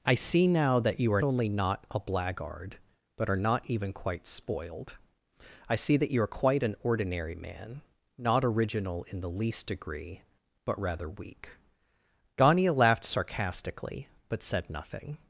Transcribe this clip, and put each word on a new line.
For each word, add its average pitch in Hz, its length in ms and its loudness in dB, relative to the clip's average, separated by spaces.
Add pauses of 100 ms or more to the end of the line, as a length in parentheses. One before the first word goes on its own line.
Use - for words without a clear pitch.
I 131 120 4
see 175 320 6
now 147 320 4
that 110 200 0
you 113 140 2
are 101 100 4
only 123 260 0
not 101 420 -2
a 104 80 -2
blackguard, 90 760 -6 (400)
but 107 120 -2
are 98 60 2
not 110 340 0
even 104 220 -2
quite - 340 -6
spoiled. - 720 -6 (720)
I 117 80 2
see 147 220 6
that 143 140 0
you 120 100 2
are - 60 0
quite 135 360 0
an 107 180 -2
ordinary 90 540 -2
man, 90 460 -14 (360)
not 123 280 2
original 104 640 0
in 95 100 -8
the 87 100 -6
least 110 380 -2
degree, 80 540 -10 (420)
but 104 160 -4
rather 85 300 -4
weak." - 480 -16 (800)
Gania 170 360 4
laughed 117 300 4
sarcastically, - 1040 -2 (220)
but 110 120 -4
said - 280 2
nothing. - 480 -10 (120)